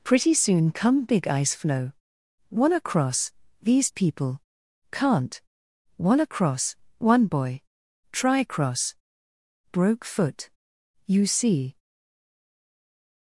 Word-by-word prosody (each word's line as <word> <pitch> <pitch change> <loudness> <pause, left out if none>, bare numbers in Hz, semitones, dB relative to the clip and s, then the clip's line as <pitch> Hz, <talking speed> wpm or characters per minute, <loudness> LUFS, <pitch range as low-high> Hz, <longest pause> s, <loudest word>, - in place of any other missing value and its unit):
"Pretty 260 +6 +4
soon 175 - +4
come 255 - +2
big 215 -8 0
ice 140 -1 +1
floe. 130 -5 -3 0.6
Wanna 290 - +2
cross, 140 - 0 0.3
these 250 +5 +3
people. 145 -7 -3 0.5
Can't. 245 - 0 0.6
Wanna 250 - +3
cross, 155 - -1 0.2
one 230 0 +5
boy. 135 -5 -4 0.5
Try 260 0 +1
cross. 135 - -2 0.8
Broke 200 +6 +1
foot. - - -4 0.6
You 200 +1 +3
see. 175 - +1
190 Hz, 95 wpm, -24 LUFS, -, 0.8 s, one